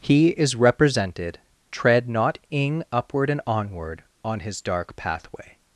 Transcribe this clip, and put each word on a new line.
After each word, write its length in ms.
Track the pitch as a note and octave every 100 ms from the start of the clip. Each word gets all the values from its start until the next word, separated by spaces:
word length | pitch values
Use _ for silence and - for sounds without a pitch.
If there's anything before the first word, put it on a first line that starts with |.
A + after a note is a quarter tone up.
He 260 | - C#3+ E3
is 260 | - D3
represented 800 | A#2+ B2 - D3 B2+ F#2+ - F2 - _ _ _
tread 400 | - B2 A#2+ A#2+
not 300 | A2+ B2 - _
ing 340 | D3 C#3 D#3 -
upward 380 | - - C#3 C#3
and 100 | C#3+
onward 580 | - A2 G2+ F2+ D#2+ D#2+ _ _
on 160 | A2+ A2
his 200 | F#2+ F#2+
dark 360 | - F2+ F2
pathway. 640 | - F2+ E2 - - - _ _